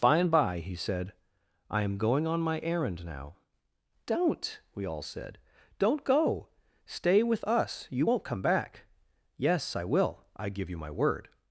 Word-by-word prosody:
By 125 +6 +7
and 175 0 +3
by 90 - +4
he 90 +2 -7
said: 90 +2 -3 0.6
"I 105 0 +1
am 100 -1 -2
going 125 +8 +3
on 165 +1 0
my 160 -1 0
errand 160 - -2
now." 75 0 -10 0.7
"Don't!" 345 -1 0
we - - -6
all - - -5
said. - - -9 0.4
"Don't 245 +9 +2
go; 290 +4 +2 0.4
stay 190 +5 +4
with 230 -2 +1
us. 230 +3 0
You 135 +3 +1
won't 235 +5 +3
come 95 - -5
back." - - +1 0.5
"Yes, - - +1
I - - -3
will; - - +2 0.2
I 100 +1 -5
give 95 -2 -5
you 90 - -6
my 75 -2 -8
word." - - 0
135 Hz, 170 wpm, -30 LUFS, -, 0.7 s, By